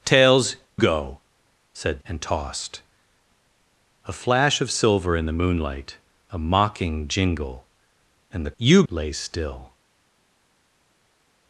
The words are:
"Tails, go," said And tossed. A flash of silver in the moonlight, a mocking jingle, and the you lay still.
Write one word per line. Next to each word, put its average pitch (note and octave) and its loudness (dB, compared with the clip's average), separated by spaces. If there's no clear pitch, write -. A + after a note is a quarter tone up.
"Tails, C3 4
go," D2+ 0
said D2+ -4
And D#2+ -8
tossed. - -8
A - -10
flash C3 0
of C3 -4
silver F#2 2
in E2 -2
the D#2+ -4
moonlight, D#2+ -2
a F#2+ -8
mocking E2+ 0
jingle, D2 -2
and D#2+ -6
the C#2+ -6
you D#3 6
lay D2+ -6
still. C2+ -10